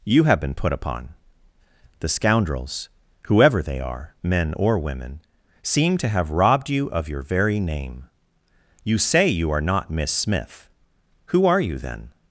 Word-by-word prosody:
You 160 - +5
have 155 - +4
been 70 - -5
put - - -3
upon. 60 0 -8 0.8
The - - -5
scoundrels 85 - 0 0.4
whoever - - +7
they 70 -2 -7
are, 65 +4 -9
men 85 -3 -1
or 110 +3 +2
women, 70 -3 -8 0.4
seem 170 +5 +2
to 130 -8 -2
have 90 -7 -2
robbed 130 - +3
you 140 0 -1
of 80 -2 -4
your 70 -2 -7
very 95 +8 0
name. 70 -8 -6 0.8
You 110 +1 0
say 100 - +4
you 85 -3 0
are 75 0 0
not 95 +5 -1
Miss 80 -2 -2
Smith. - - -3 0.6
Who 180 +2 +3
are 180 +2 +4
you, - - -4
then?" 65 -3 -11
85 Hz, 160 wpm, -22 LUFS, 70-110 Hz, 0.8 s, whoever